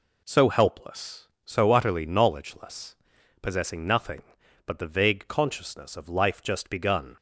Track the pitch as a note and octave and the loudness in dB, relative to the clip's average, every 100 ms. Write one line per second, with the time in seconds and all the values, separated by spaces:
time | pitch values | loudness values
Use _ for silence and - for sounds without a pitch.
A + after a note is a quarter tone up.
0 | _ _ - - C3 - G2+ - - - | _ _ 0 4 4 6 4 2 -18 -16
1 | - - _ _ - - G#2+ A#2+ A#2+ E2+ | -16 -18 _ _ -6 2 4 4 2 -4
2 | D#2+ F#2+ A2+ D2+ - - - - - _ | -2 2 2 2 -14 -18 -16 -16 -16 _
3 | _ _ _ _ - F#2 E2+ E2+ E2+ A#2 | _ _ _ _ -6 -4 -4 -6 0 0
4 | - D2+ _ _ _ _ - F2 E2+ F2+ | 0 -14 _ _ _ _ -10 -8 -4 2
5 | G#2 G2 - - D3 - - - C#2+ - | 2 2 -4 -2 -2 -4 -12 -16 -14 -14
6 | D#2+ F2 G2+ - - F#2+ - F#2+ G2+ F#2 | -6 0 0 0 -6 -6 -6 -4 -2 -2
7 | C2 A#1 | -4 -20